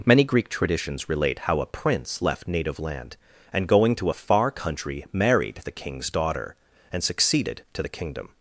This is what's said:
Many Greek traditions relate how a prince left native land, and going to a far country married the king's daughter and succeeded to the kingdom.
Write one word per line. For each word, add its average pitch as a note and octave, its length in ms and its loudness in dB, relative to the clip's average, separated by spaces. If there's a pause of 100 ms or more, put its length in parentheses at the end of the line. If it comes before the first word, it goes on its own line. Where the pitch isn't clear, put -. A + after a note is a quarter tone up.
Many B2+ 200 8
Greek B2 260 2
traditions D#2 600 -2
relate D2 300 0
how D#2+ 220 0
a C2 60 -4
prince - 560 -4
left D#2 240 -2
native D#2+ 320 -2
land, D2 380 -8 (360)
and F#2+ 140 0
going G#2+ 280 6
to F2+ 140 0
a D#2+ 60 2
far G#2+ 360 2
country D2 640 -6
married F#2+ 540 2
the - 100 -10
king's C2+ 340 -8
daughter D#2 460 -2 (340)
and F2+ 140 -4
succeeded - 600 0 (100)
to - 100 -4
the - 80 -6
kingdom. C2+ 400 -8 (120)